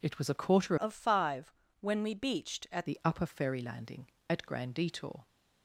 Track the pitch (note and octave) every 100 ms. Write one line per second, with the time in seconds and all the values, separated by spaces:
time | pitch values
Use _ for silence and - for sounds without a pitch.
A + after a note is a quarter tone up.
0 | D#3 - C#3+ C3+ - F#3+ - E3+ A3 -
1 | A#3 G3+ D#3+ C3+ D3+ _ _ _ G3+ G#3+
2 | G#3+ G3+ C4+ F#3+ - - - F3 D#3+ -
3 | D#3+ - F3 - C3+ C3 A#2+ A#2 A2+ C3
4 | B2+ _ - E3+ - B2+ B2 B2 E3+ -
5 | C#3+ - - _ _ _